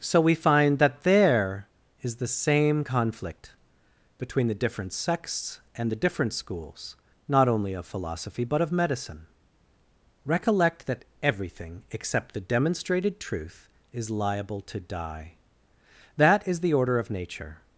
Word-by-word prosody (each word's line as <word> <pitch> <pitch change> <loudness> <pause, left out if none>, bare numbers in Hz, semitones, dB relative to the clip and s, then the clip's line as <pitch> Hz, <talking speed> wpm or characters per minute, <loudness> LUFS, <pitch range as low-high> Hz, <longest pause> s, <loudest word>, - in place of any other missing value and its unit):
So 170 - +4
we 165 0 +6
find 150 -3 +4
that 145 -1 +4
there 115 - +4 0.3
is 120 -2 -5
the 125 +1 -5
same 150 +4 +3
conflict 120 -5 -4 0.6
between 130 -3 -1
the 110 - -1
different 100 -4 -4
sects 170 - -3 0.2
and 115 -1 -2
the 110 - -3
different 140 -5 0
schools, 85 -6 -8 0.3
not 135 -2 +5
only 105 -4 0
of 90 -2 -8
philosophy, 90 +6 -6
but 150 +6 0
of 170 -1 0
medicine. 135 - -2 1.0
Recollect 170 - +2
that 130 -4 -4 0.2
everything 95 - -3
except - - -3
the - - -5
demonstrated 175 - 0
truth 80 +1 -9 0.2
is 115 -2 -7
liable 100 -1 -3
to 105 - -9
die. 85 -2 -10 0.8
That 190 +7 +6
is 175 -2 -1
the 175 -3 +1
order 125 -3 +3
of 115 -3 -3
nature. 85 -5 -9
120 Hz, 140 wpm, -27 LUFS, 100-155 Hz, 1.0 s, we